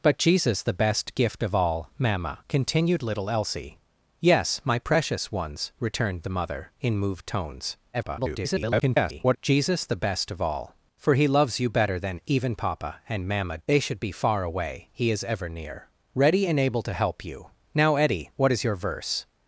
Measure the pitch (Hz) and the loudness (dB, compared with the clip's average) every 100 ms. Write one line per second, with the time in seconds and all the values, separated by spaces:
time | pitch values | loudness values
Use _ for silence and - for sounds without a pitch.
0 | 156 143 165 180 135 101 - 98 107 104 | 2 4 4 4 2 0 -2 2 2 2
1 | - - 117 - 104 98 87 80 78 - | -4 0 0 0 0 2 2 0 -8 -4
2 | 123 95 82 - - 143 123 160 170 175 | -2 0 -4 -8 -2 -2 2 2 2 0
3 | 117 104 98 113 104 80 69 - _ _ | -2 -4 -2 -2 -2 -6 -10 -18 _ _
4 | _ _ 170 151 85 - 135 120 - 160 | _ _ 4 4 2 -4 -2 -2 2 0
5 | - 98 - 101 80 73 - _ 117 - | 2 -4 -4 -4 -6 -8 -12 _ -6 -2
6 | 110 87 95 92 85 69 - _ 123 104 | -2 -2 -4 -4 -4 -6 -10 _ -2 0
7 | 98 90 - 104 78 64 - - _ 123 | -2 -4 -6 -6 -6 -8 -10 -10 _ -8
8 | - 71 127 - 113 190 113 - 135 123 | -6 -4 -4 -4 -2 -2 0 2 2 2
9 | 95 - 127 127 - 139 139 180 - 95 | 0 0 0 2 2 2 2 -2 -2 -2
10 | 104 92 - 90 85 73 - _ _ _ | -2 -2 -4 -2 -2 -2 -6 _ _ _
11 | - 131 147 139 143 - 123 117 104 92 | 2 4 6 4 2 2 0 2 2 0
12 | 95 87 - 135 123 107 98 87 73 - | -4 -6 -2 0 0 -2 -2 -4 -8 -10
13 | - 107 92 101 92 78 - 143 - 107 | -6 -4 -2 -2 -2 -4 2 2 2 -4
14 | 107 - 120 104 87 90 80 65 - - | -6 0 0 2 0 -2 -4 -6 -14 -2
15 | 117 104 98 113 87 82 76 - - _ | 0 0 -2 -4 -4 -8 -10 -12 -16 _
16 | _ 127 143 185 185 151 135 117 110 87 | _ 4 4 4 2 2 2 0 -4 0
17 | 101 - 90 67 - _ _ 151 156 147 | -2 -2 -10 -10 -14 _ _ 0 2 4
18 | 151 92 73 - 135 120 120 98 95 76 | 2 0 -4 0 2 2 0 -2 -4 -4
19 | - - - _ | -6 -6 -8 _